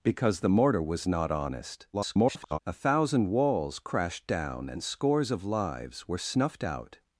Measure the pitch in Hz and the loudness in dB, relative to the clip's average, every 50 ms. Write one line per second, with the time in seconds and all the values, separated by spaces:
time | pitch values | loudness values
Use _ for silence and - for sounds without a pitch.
0 | _ 117 107 - 127 110 98 - - 98 95 110 127 143 120 90 80 76 85 82 | _ 0 0 2 2 0 2 2 2 4 6 6 6 6 4 2 0 0 -2 -2
1 | - 90 90 85 80 78 78 76 71 71 65 60 - - - _ - _ - 101 | 0 0 2 2 2 0 0 -2 -2 -4 -6 -8 -10 -14 -16 _ -18 _ -4 -4
2 | 101 - - 98 110 135 - - - _ 76 78 _ - 87 - - 139 143 156 | -4 0 2 4 4 4 2 -2 -8 _ -6 -6 _ -8 -10 -2 0 2 2 2
3 | 156 139 147 127 104 90 101 123 143 143 127 90 73 71 - - _ - - 107 | 2 2 2 2 2 2 2 2 2 2 2 0 -2 -4 -6 -10 _ -4 -2 -2
4 | 87 85 - - _ - 104 85 78 69 64 62 67 65 62 - - - - _ | -2 -2 -4 -10 _ -4 -2 -2 -2 -4 -6 -8 -8 -8 -8 -8 -8 -8 -6 _
5 | - 139 147 151 143 110 123 90 92 101 107 110 101 85 67 60 60 64 - - | 0 2 2 2 0 0 -2 -4 -2 -2 -2 0 0 -2 -4 -6 -10 -12 -14 -16
6 | - - 87 - - - - 131 131 151 - - - 87 71 64 60 - - _ | -6 -6 -6 -4 -4 0 2 2 2 2 0 -4 -6 -6 -4 -6 -8 -14 -20 _
7 | _ _ _ | _ _ _